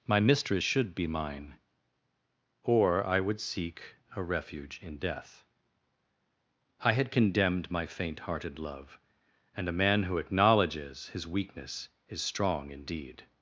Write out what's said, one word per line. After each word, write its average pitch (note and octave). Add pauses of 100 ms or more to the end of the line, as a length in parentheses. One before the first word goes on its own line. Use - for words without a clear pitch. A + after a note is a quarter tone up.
My G#2
mistress G#2
should G#2+
be F2
mine, D2 (1080)
or G2+
I F#2
would G#2
seek - (200)
a F#2+
refuge D#2
in D#2
death. - (1400)
I A#2
had B2
condemned F#2
my E2+
faint E2
hearted D#2
love, C#2 (560)
and F#2
a F2
man G2
who F2+
acknowledges E2
his E2
weakness E2 (180)
is F2
strong D2+
indeed. C#2+ (180)